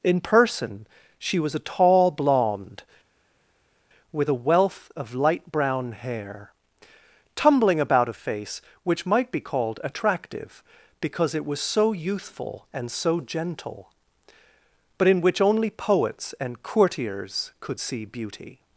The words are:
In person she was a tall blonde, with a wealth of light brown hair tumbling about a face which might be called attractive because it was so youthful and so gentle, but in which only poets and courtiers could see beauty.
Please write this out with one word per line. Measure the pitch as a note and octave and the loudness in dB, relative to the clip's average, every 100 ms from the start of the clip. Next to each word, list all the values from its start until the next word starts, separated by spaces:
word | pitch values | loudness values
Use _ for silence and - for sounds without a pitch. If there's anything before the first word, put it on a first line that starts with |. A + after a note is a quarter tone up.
In | F3+ F3+ | 2 0
person | - A3 A#3+ - A2+ G2+ G#2+ _ _ _ | 4 4 4 0 -8 -10 -18 _ _ _
she | - F#3 | -4 -2
was | D#3 | 0
a | D3 | -4
tall | - - F3+ F#3 F3+ | -8 4 6 6 4
blonde, | D3 C#3+ C3+ A2+ G2+ F#2+ - _ _ _ _ _ _ _ _ _ _ _ _ _ | 2 2 4 2 -2 -10 -18 _ _ _ _ _ _ _ _ _ _ _ _ _
with | D3+ C#3+ | -4 -2
a | B2+ | 0
wealth | B2 E3+ G3 - - - | 2 4 4 -2 -18 -14
of | A2 | -8
light | B2 D3 F3 - | 0 0 0 -4
brown | D3+ C#3 C3 B2 | -2 0 -2 -4
hair | A2 B2+ A#2 G2+ G2+ G#2 _ _ _ - _ _ _ _ - | -8 -8 -8 -8 -14 -16 _ _ _ -20 _ _ _ _ 2
tumbling | D4 C#4 G#3+ D#3+ | 4 6 4 2
about | C3+ C3 A#2+ | 4 4 2
a | |
face | A2 - G#2 G#2 - _ _ | -2 -8 -8 -8 -14 _ _
which | F3+ E3+ F#3 | -4 -2 0
might | A3 A#3+ | -2 0
be | D3+ | -6
called | - C#3 A2+ A2 | -4 -4 -4 -6
attractive | D3 - G#3+ F#3 - - - - _ _ _ _ | -10 -2 -2 -2 -8 -12 -12 -18 _ _ _ _
because | D3 - E3 D#3 | -8 -2 -2 -2
it | D3 | -6
was | C#3+ | -6
so | - A3 A3 | -2 2 2
youthful | G3 D#3+ G3+ - - A2 - _ | 0 -6 -6 -8 -12 -10 -10 _
and | C3+ A#2+ | -10 -8
so | - E3 E3+ | -4 -2 -2
gentle, | - D#3+ E3+ E3 A#2 A2+ - _ _ _ _ _ _ _ _ _ _ _ | -4 -6 -6 -8 -12 -14 -20 _ _ _ _ _ _ _ _ _ _ _
but | F#3 | 4
in | F#3 | 6
which | F3 F3 | 2 4
only | G3+ A3 A3 | 2 2 -2
poets | - - F#3+ A2 - - - | -4 2 2 2 -4 -14 -8
and | B2+ B2 | -8 -8
courtiers | - A3 F#3 - A2+ G2 G2 - - _ | -4 2 4 2 -6 -6 -8 -8 -10 _
could | - C3 | -10 -8
see | - A#2+ G#2+ | -6 -8 -8
beauty. | A#2+ G#2+ - A#2 C3 _ | -8 -10 -10 -18 -20 _